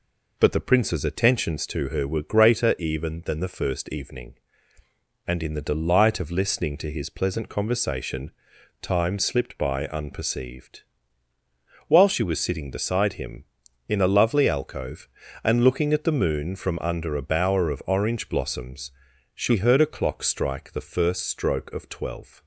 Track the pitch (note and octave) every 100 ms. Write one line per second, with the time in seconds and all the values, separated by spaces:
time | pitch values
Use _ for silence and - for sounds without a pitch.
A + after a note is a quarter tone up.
0 | _ _ _ _ G#2+ F2+ - B2+ G#2+ D#2
1 | D2+ - A#2 B2+ - D#2 - E2 D#2+ D#2
2 | C#2 D#2 D2+ G#2+ A2 A#2 A#2 - E2 D#2
3 | D#2+ E2 - D#2 F2+ - C#2+ C2 - D2+
4 | C2+ C2 A#1 - _ _ _ - _ _
5 | _ _ - F2 D#2 D2+ C#2+ D#2 E2 F2+
6 | A2 - D#2+ F2 F#2+ - D#2+ D2 D#2+ D2+
7 | C#2 - F#2+ G#2 A2+ - G#2+ A#2+ - C2+
8 | - C2 C#2 _ _ - - _ - F2+
9 | E2+ G2+ - B2 A#2 - C#2+ C2+ C#2 D#2
10 | D2+ - D#2 - B1+ B1 - - _ _
11 | _ _ _ _ _ _ _ - _ D#3+
12 | G3 - F#2+ D#2 - E2 C#2+ - - F#2
13 | G#2 - A#1+ A1+ - _ _ _ - G#2
14 | F#2+ G2+ A#2 C#3+ B2 D2 C2 C2+ C2 D2+
15 | - _ - - A2 A#2+ B2 - D3 D3+
16 | - D3+ F2 D2+ D#2 G2 F#2 E2+ E2+ E2+
17 | D#2+ D2 C#2 D#2+ F#2 G2 E2+ C#2 - F#2+
18 | G#2+ A#2 - D2+ C2 - B1+ C2 - _
19 | _ _ _ - - A2 A2+ C3+ D#3 -
20 | D#2+ - - - C#2 C#2 - D2 - -
21 | E2+ F2+ - - D#2+ C2+ - D#2 - -
22 | C2 A1+ - -